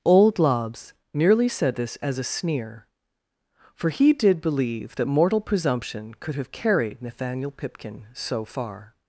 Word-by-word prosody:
'Old 195 +3 +7
Lobbs 120 -7 0 0.2
merely 210 +11 +5
said 140 - 0
this 120 -1 -5
as 140 -2 -4
a 130 - -3
sneer: 115 - -4 0.9
for 165 - -1
he 280 - +6
did 195 - +3
believe 135 -8 -2
that - - -1
mortal 170 +10 +3
presumption 125 - -2
could 145 +6 -8
have 135 -3 -6
carried 125 - 0
Nathaniel 130 +3 -6
Pipkin 110 -6 -11
so 115 -3 -4
far. 110 -2 -9
135 Hz, 145 wpm, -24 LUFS, 115-170 Hz, 0.9 s, Old